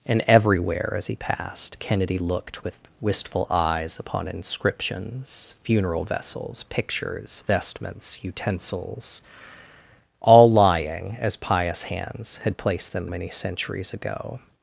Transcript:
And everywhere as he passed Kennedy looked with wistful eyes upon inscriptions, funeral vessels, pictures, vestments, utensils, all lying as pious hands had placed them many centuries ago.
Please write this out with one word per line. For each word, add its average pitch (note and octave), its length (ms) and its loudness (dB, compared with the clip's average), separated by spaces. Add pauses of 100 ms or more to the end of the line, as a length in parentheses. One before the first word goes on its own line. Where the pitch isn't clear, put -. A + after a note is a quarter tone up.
And A2+ 200 2
everywhere G2 720 4
as F#2 100 -4
he A2+ 80 -4
passed - 640 -6
Kennedy F#2+ 380 0
looked F2+ 460 -4
with - 240 -10 (120)
wistful - 520 -2
eyes D#2+ 480 0
upon F2+ 280 -4
inscriptions, G2 1300 -8
funeral F#2 440 0
vessels, - 600 -6
pictures, - 800 -6
vestments, - 800 -4
utensils, F#2 1000 -6 (960)
all A#2 320 12
lying F2+ 680 4
as A2+ 180 -2
pious F2 460 0
hands - 600 -8
had G2+ 140 0
placed - 360 -2
them F2+ 160 -4
many F2+ 240 -6
centuries F#2+ 640 -4
ago. - 460 -8 (240)